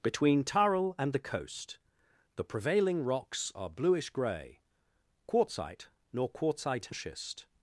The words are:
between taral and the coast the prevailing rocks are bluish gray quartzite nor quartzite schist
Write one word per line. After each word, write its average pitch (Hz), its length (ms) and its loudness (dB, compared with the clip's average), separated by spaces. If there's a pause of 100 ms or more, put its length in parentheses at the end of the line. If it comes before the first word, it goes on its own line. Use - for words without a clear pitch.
between 143 400 4
taral 190 540 4
and 139 160 0
the - 120 -2
coast - 520 -8 (580)
the - 80 -6
prevailing 170 600 2
rocks - 500 -4
are 92 160 -6
bluish 156 400 0
gray 90 520 -4 (640)
quartzite - 640 -2 (240)
nor 123 160 -2
quartzite 147 640 -2
schist - 540 -12 (160)